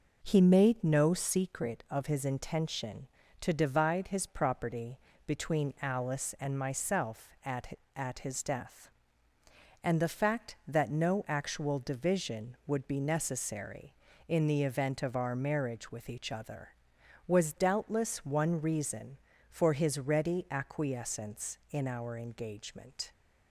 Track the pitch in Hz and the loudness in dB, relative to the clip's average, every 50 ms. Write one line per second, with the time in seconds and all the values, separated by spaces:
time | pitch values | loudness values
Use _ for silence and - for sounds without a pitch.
0 | _ _ _ _ - - - 196 185 180 185 190 202 226 226 - - 160 151 147 | _ _ _ _ -4 6 8 10 10 10 10 10 8 8 6 4 2 4 6 6
1 | 147 160 180 - - - - 185 190 - - - - 117 113 - - _ 127 139 | 6 6 4 2 -2 0 0 0 0 -2 -4 -6 -6 -6 -6 -8 -10 _ -4 -4
2 | 135 - 151 135 135 139 139 131 - - - 160 160 151 - - - 110 - - | 0 0 -2 0 0 -2 -2 -2 -4 -4 -2 -2 -2 -2 -4 -8 -8 -8 -10 -12
3 | 135 - _ _ _ _ _ - - - 165 147 160 139 131 156 156 160 170 185 | -16 -18 _ _ _ _ _ -4 -2 -2 2 2 0 2 4 2 4 4 2 0
4 | 190 - 202 190 - - _ - 156 131 127 - - 117 117 120 117 117 131 - | -2 -2 -4 -4 -4 -6 _ 0 0 0 0 0 -4 -6 -6 -6 -8 -8 -12 -14
5 | _ - _ _ _ - 151 - - - 165 151 147 139 - - - 139 127 127 | _ -20 _ _ _ -4 -4 -4 -2 -2 0 0 0 -2 -4 -4 -6 -4 -2 -2
6 | 123 127 131 139 - - - - 139 139 139 135 135 131 131 - - - 202 185 | -2 -4 -4 -4 -6 -8 -8 -6 -4 -4 -2 -2 -4 -4 -4 -4 -2 0 0 0
7 | 135 113 113 - - - - _ - 135 127 123 - - - _ _ _ _ - | 0 -2 -6 -12 -18 -20 -20 _ -8 -6 -6 -6 -8 -10 -14 _ _ _ _ -6
8 | 135 127 123 - - 139 131 - - - 139 117 - - - - - - _ _ | -6 -6 -6 -6 -8 -6 -6 -4 -4 -4 -4 -4 -6 -10 -16 -20 -20 -20 _ _
9 | _ _ _ _ _ _ _ _ _ - - - - - - _ - 175 165 160 | _ _ _ _ _ _ _ _ _ -20 -20 -20 -20 -20 -20 _ 0 2 2 2
10 | 165 160 - - 214 208 220 233 - - - _ _ - 131 156 139 - 139 156 | 2 0 0 0 0 0 0 -2 -6 -14 -20 _ _ 0 2 2 2 2 0 2
11 | 165 175 190 208 - - 151 143 - - - - 151 147 143 139 123 - 139 120 | 2 2 2 0 -2 -2 -4 -2 -2 -4 -6 -4 -2 -2 -2 -2 -2 -4 -6 -2
12 | 131 175 190 185 - - 113 110 107 123 127 _ _ - 143 143 135 - 139 139 | 0 0 0 0 -2 -6 -8 -8 -8 -12 -14 _ _ -2 -2 -2 -2 -2 -2 -2
13 | 139 147 160 165 - - 135 - - - 107 101 - 104 104 - - - _ _ | 0 0 0 0 0 -4 -4 -6 -6 -6 -6 -8 -8 -10 -12 -14 -16 -20 _ _
14 | _ - - - - - 165 165 156 151 147 143 143 135 117 143 135 135 135 - | _ -20 -20 -20 -6 0 2 2 4 4 4 2 2 0 0 0 0 0 0 -2
15 | 147 131 120 127 123 123 123 127 135 143 151 147 135 120 117 110 - - - 117 | -4 -2 -2 -2 -2 0 -2 -2 0 0 0 0 0 -2 -4 -8 -10 -14 -14 -12
16 | - - 120 120 - - - 110 110 - 110 - - - - _ _ _ _ _ | -10 -10 -12 -8 -8 -8 -8 -8 -8 -12 -12 -14 -14 -18 -20 _ _ _ _ _
17 | - - - - _ - 175 180 165 151 - - 185 185 190 220 - - 208 226 | -20 -20 -20 -18 _ 4 4 6 6 4 0 2 2 2 2 2 -2 -2 -2 -2
18 | 226 - - - - 139 139 151 156 165 175 160 147 160 160 156 143 - - 107 | -2 -2 -4 -8 -6 0 0 2 2 2 2 2 0 0 0 0 -2 -2 -6 -8
19 | 113 120 139 - _ _ _ _ _ _ - - 175 160 151 135 170 151 135 147 | -10 -14 -16 -18 _ _ _ _ _ _ 0 4 4 4 4 4 2 0 0 -2
20 | 127 139 151 151 156 170 175 180 175 - 139 139 131 - - - 156 139 131 120 | 0 2 2 2 2 2 -2 -2 -2 -4 -4 -6 -4 -6 -4 -2 -2 -2 -2 -4
21 | 120 - - - 107 107 113 - - - - _ _ _ - 147 135 131 123 120 | -4 -6 -6 -6 -6 -10 -10 -10 -10 -10 -10 _ _ _ -4 -2 -2 -2 -4 -4
22 | 117 120 117 117 117 117 117 - 120 110 104 104 - - - - - 127 - - | -6 -6 -6 -8 -8 -10 -8 -8 -8 -8 -8 -10 -12 -14 -14 -14 -18 -18 -12 -12
23 | - - _ _ _ _ _ _ _ _ | -12 -12 _ _ _ _ _ _ _ _